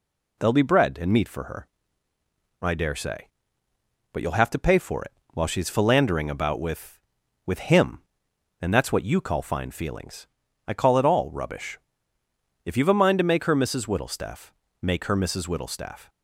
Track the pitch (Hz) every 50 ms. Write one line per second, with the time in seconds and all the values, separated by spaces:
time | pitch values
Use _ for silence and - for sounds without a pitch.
0 | _ _ _ _ _ _ _ _ 101 110 120 143 139 131 175 190 120 73 67 73
1 | 87 90 107 117 - - - 69 67 - - - - _ _ _ _ _ _ _
2 | _ _ _ _ _ _ _ _ _ _ _ _ 90 87 85 80 82 76 71 -
3 | - 69 50 50 - _ _ _ _ _ _ _ _ _ _ _ _ _ _ _
4 | _ _ - - - 85 80 - 113 - - 147 - 170 190 180 - - - -
5 | - - _ _ _ _ _ 82 82 82 - 92 85 - - 113 104 110 127 139
6 | 143 110 87 78 76 73 73 69 78 76 73 58 80 82 78 - - - - _
7 | _ _ _ _ _ _ _ _ _ - 92 - - - 156 180 110 64 - -
8 | _ _ _ _ _ _ _ _ _ _ _ _ 82 87 98 123 - - - 95
9 | - 101 156 190 - - 82 71 - - - 69 64 64 - - 85 73 60 53
10 | 50 - - - - _ _ _ _ _ _ _ _ - 110 - - 131 123 131
11 | 131 147 180 135 67 73 - 69 65 60 - - - - - _ _ _ _ _
12 | _ _ _ _ _ _ _ _ _ _ _ _ _ - - 123 139 180 202 208
13 | 196 190 190 185 175 175 170 165 - - 156 139 131 - - 131 107 110 101 80
14 | 62 - - - - 53 62 - - - _ _ _ _ _ _ - 90 90 85
15 | - - 104 98 95 87 - 95 82 85 85 73 64 - - - - - - -
16 | - _ _ _